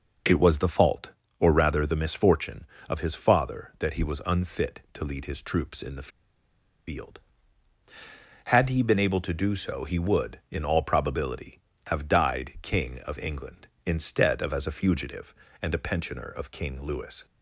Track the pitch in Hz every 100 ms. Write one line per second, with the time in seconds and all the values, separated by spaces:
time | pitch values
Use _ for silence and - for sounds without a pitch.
0 | _ _ - 82 85 76 85 - 85 -
1 | - _ _ _ 85 78 78 76 73 78
2 | 78 - 101 82 - - - - - -
3 | 85 - - 107 62 58 - _ 80 82
4 | 76 73 - 90 90 - 78 - _ -
5 | 76 69 67 69 - 85 71 - - 67
6 | - _ _ _ _ _ _ _ - 117
7 | - - _ _ _ _ _ _ _ -
8 | - - - - - 123 131 127 113 101
9 | 98 92 90 80 101 98 - 67 67 87
10 | 90 90 57 - _ - 73 80 76 76
11 | 71 73 67 62 - - _ _ - 76
12 | 73 87 71 64 - - - 95 62 64
13 | - - 82 71 69 - - _ - 80
14 | - - - 60 80 69 - - 95 85
15 | - - - _ - - 85 80 - 90
16 | - - - - 64 - 71 67 69 67
17 | - - - _